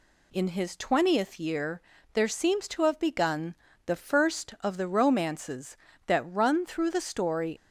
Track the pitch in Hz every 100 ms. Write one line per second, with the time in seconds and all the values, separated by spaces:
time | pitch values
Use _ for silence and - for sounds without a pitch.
0 | _ _ _ 185 185 175 180 - - 277
1 | 370 285 190 - 160 156 147 175 _ -
2 | _ - 214 - 330 403 - - 311 311
3 | 330 - 165 151 165 - _ _ - -
4 | - 285 320 - - - 202 185 185 196
5 | 277 240 165 156 - 127 143 - - _
6 | - 170 151 185 233 320 359 - 330 349
7 | - - 175 160 165 151 _